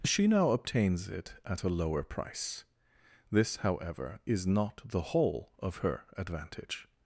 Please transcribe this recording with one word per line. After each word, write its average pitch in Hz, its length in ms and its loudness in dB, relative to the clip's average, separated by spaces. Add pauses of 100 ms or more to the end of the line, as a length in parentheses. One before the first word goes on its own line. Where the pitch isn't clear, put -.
She - 220 2
now 202 240 6
obtains 101 600 2
it 92 260 -10 (100)
at - 180 -4
a 95 60 2
lower 80 320 0
price. - 640 -8 (640)
This, 107 280 2
however, 85 680 -4
is 92 220 0
not 104 360 0
the - 300 -4
whole 143 460 0
of - 180 -4
her 71 280 -2 (120)
advantage. - 720 -8 (180)